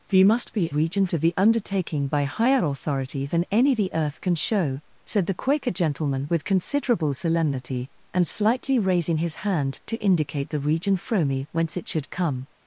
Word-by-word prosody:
Thee 190 -1 +6
must 225 +4 +3
be 180 -7 -1
region 165 +6 +1
to 170 - 0
the 165 +3 +2
undertaking 190 -8 +1
by 145 -1 0
higher 240 - +2
authority 140 -1 -3
than 170 +4 0
any 250 +7 +4
the 205 -6 -1
earth 155 -2 -2
can 180 -2 +1
show," 155 -6 0 0.2
said 200 -6 +1
the 195 - -1
quaker 275 - 0
gentleman 145 -6 -1
with 170 -3 0
considerable 195 - +1
solemnity, 135 -5 -1 0.2
and 180 -2 +2
slightly 245 - +2
raising 175 -5 +1
his 165 -1 -1
hand 150 -10 -2
to 225 - -3
indicate 155 -9 0
the 150 - -2
region 160 +7 +1
fromi 145 - -1
whence 165 +1 0
it 180 - -5
should 155 -3 -2
come. 140 -8 -2
170 Hz, 175 wpm, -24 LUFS, 145-200 Hz, 0.2 s, Thee